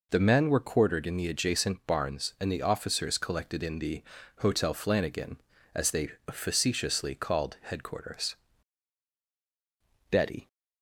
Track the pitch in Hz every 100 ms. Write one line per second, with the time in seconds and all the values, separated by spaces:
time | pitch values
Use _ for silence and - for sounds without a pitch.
0 | _ 92 98 131 156 135 - - 107 82
1 | 85 90 85 78 90 87 101 90 - 80
2 | 69 69 - _ 98 92 76 104 - -
3 | 76 - - 85 - 82 82 80 78 78
4 | - - - - 104 - 82 - - 104
5 | 82 82 - - _ _ _ - 85 82
6 | 73 - - - - - 127 117 71 -
7 | 76 69 - 82 71 - - 82 - -
8 | - - - - _ _ _ _ _ _
9 | _ _ _ _ _ _ _ _ _ _
10 | _ 98 76 - - _ _ _